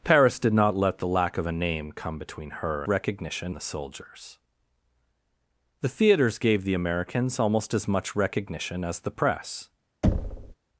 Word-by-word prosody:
Paris - - +7
did 115 -3 +2
not 105 -2 +5
let 95 -1 +1
the 90 - -3
lack 90 -1 +1
of 95 - -1
a 85 - -2
name 80 -3 -2
come 80 +1 -8
between 75 0 -11
her 75 -1 -4
recognition 90 +1 -2
the - - -14
soldiers. 70 -2 -9 1.4
The - - 0
theaters 140 - +5
gave 105 -4 +3
the 95 -1 +1
Americans 90 +9 -1
almost 110 0 +1
as 110 - 0
much 95 -2 -1
recognition 90 +1 -2
as 85 0 -3
the - - -6
press. - - -2
90 Hz, 150 wpm, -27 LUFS, 85-110 Hz, 1.4 s, Paris